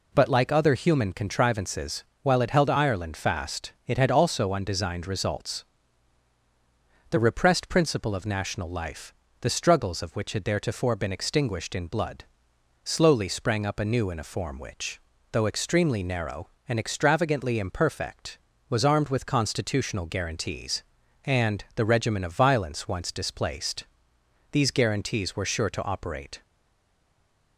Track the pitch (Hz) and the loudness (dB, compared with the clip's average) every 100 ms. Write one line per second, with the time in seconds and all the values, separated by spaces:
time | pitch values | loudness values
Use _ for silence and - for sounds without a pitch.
0 | _ - 120 127 127 147 156 127 175 151 | _ 2 4 4 4 4 4 2 2 2
1 | 101 - 98 - 123 110 92 - 69 - | 0 -2 -4 2 2 2 -4 -6 -6 -8
2 | _ _ 139 127 117 147 143 139 147 101 | _ _ 2 2 4 4 4 4 2 0
3 | 82 78 113 80 69 - - _ - 120 | -4 -2 -2 -2 -4 -8 -12 _ -4 2
4 | 131 131 170 - 98 98 95 95 92 87 | 4 4 4 2 0 0 -2 -2 -2 -4
5 | 85 95 95 76 - - - _ _ _ | -6 -2 -2 -4 -8 -10 -12 _ _ _
6 | _ _ _ _ _ _ _ _ _ _ | _ _ _ _ _ _ _ _ _ _
7 | _ 156 113 - 180 175 - - - 110 | _ 2 2 4 4 4 2 0 2 -2
8 | 117 98 107 98 95 - 85 87 82 - | -4 -4 -2 -4 -4 -6 -6 -6 -6 -10
9 | - _ _ _ - - - 165 98 85 | -18 _ _ _ -2 2 4 4 2 -6
10 | 85 - - 110 101 104 - - 127 107 | -6 -6 -4 -4 -2 -2 -2 -2 -2 0
11 | 104 92 - 151 135 90 - 95 85 110 | -2 -4 -2 0 0 -4 -6 -6 -4 -4
12 | 92 - - _ _ _ _ _ - - | -4 -6 -20 _ _ _ _ _ -6 4
13 | 160 131 95 - 131 107 104 - 107 120 | 6 6 0 -2 -2 0 -2 -2 0 0
14 | 98 82 - - 82 69 64 - - - | 0 -4 -8 -8 -6 -8 -14 -10 -10 -10
15 | _ _ _ 120 107 - - 170 165 110 | _ _ _ 0 0 -2 0 2 4 2
16 | 90 90 76 71 - _ - 110 - - | -2 -4 -6 -8 -14 _ -4 -4 -2 2
17 | 147 156 165 147 127 117 95 - 156 - | 4 4 2 0 0 -2 -2 0 0 0
18 | - - - - _ _ _ 120 139 151 | -10 -8 -16 -16 _ _ _ 2 4 4
19 | 143 131 - 127 107 - - 135 - 101 | 2 -2 0 0 0 -2 -2 -2 -2 -4
20 | 82 95 85 80 - 67 62 - _ _ | -4 -4 -4 -6 -8 -8 -6 -8 _ _
21 | _ _ - 127 113 101 - - 110 117 | _ _ 0 2 2 0 -6 -2 2 4
22 | 120 104 87 85 131 127 82 - - 90 | 2 -2 -2 2 4 4 0 -8 -6 -6
23 | 90 - 85 - 92 - - - - _ | -6 -6 -6 -4 -4 -4 -6 -8 -14 _
24 | _ _ _ _ _ 147 135 - 113 104 | _ _ _ _ _ 0 2 4 2 2
25 | - 117 90 - 98 - 104 - - 92 | -2 -4 -4 -4 -4 0 -2 -2 -4 -6
26 | 90 69 71 - _ _ _ _ _ _ | -6 -8 -10 -18 _ _ _ _ _ _
27 | _ _ _ _ _ | _ _ _ _ _